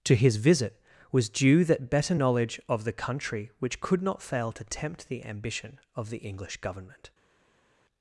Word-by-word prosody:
To 135 - +8
his 125 -2 +5
visit 115 - +4 0.3
was 125 -5 +3
due 140 - +6
that 160 -7 +2
better 145 +6 +2
knowledge 125 -7 +1
of 120 -4 0
the 115 0 -3
country 120 -4 -5
which 125 -2 -4
could 190 -1 +1
not 190 0 -2
fail 120 -4 -3
to - - -13
tempt 150 +3 -8
the 130 0 -8
ambition 110 +4 -8 0.2
of 120 -3 -8
the 115 - -7
English 100 -2 -10
Government. 95 0 -11
125 Hz, 170 wpm, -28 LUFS, 110-145 Hz, 0.3 s, To